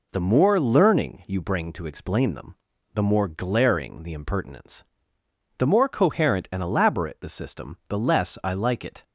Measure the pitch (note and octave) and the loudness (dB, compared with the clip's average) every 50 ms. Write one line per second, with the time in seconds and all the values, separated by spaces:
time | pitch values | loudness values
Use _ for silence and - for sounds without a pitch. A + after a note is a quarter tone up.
0 | _ _ - G2 F2 F#2 G#2+ C#3 F3+ G3+ G#3 F#3 C#3+ A#2 A2+ C#3+ F#3+ A3 G#3 C#3+ | _ _ -4 -2 2 4 6 6 6 6 4 2 2 4 4 6 6 6 6 4
1 | E2 B1+ - - - - F#2+ F#2+ D#2+ - F#2+ F2+ E2 E2 E2 - E2 D#2+ D2+ - | 0 -2 -6 -14 -8 -4 -4 -4 -2 -2 -2 -2 -2 -6 -8 -8 -8 -8 -8 -8
2 | - - F#2+ A2+ C3+ A2 D2 A#1+ - - - _ _ _ _ _ _ _ _ G#2+ | -6 -2 0 0 0 0 -2 -6 -12 -18 -20 _ _ _ _ _ _ _ _ -2
3 | G#2 G2+ G#2 G#2 G2+ F2+ D#2 - F#2 F2+ G2 A2+ C3 B2+ G2 D#2+ C2+ G#1+ G1+ - | 2 2 2 2 2 0 -4 -6 -4 0 2 2 4 4 2 0 -2 -8 -12 -12
4 | E2 E2+ D#2+ D2 D2 - G2+ F#2+ - - C#2 B1 - - - - _ _ _ _ | -10 -10 -8 -8 -4 -4 -4 -4 -4 -6 -14 -16 -12 -12 -12 -12 _ _ _ _
5 | _ _ _ _ _ _ _ _ _ _ _ - B2+ C3+ F#3 A3+ C4 C4+ - - | _ _ _ _ _ _ _ _ _ _ _ -2 0 2 4 2 2 2 2 0
6 | G3 D#3 - - D#3+ C#3+ G#2 F#2 - - - F#2 F2+ E2+ G#2 D#3 G#3 A3 C#3+ G2 | 0 0 2 2 2 2 2 0 -2 -4 -6 -4 -4 -2 0 2 0 0 0 0
7 | E2 D2+ - _ - E2 - - D2+ D2+ - - A#1+ C2 E2+ _ _ _ A2 G2+ | -4 -4 -6 _ -10 -8 -8 -8 -8 -10 -10 -10 -12 -12 -14 _ _ _ -4 -2
8 | A2+ C#3+ E3 A#2 F2+ - - - - F#2 F#2 F#2+ G#2+ B2 B2+ - - - _ - | 0 2 2 2 0 -2 -6 -6 -4 -4 -4 -2 -2 -2 -2 -4 -8 -14 _ -16
9 | _ _ | _ _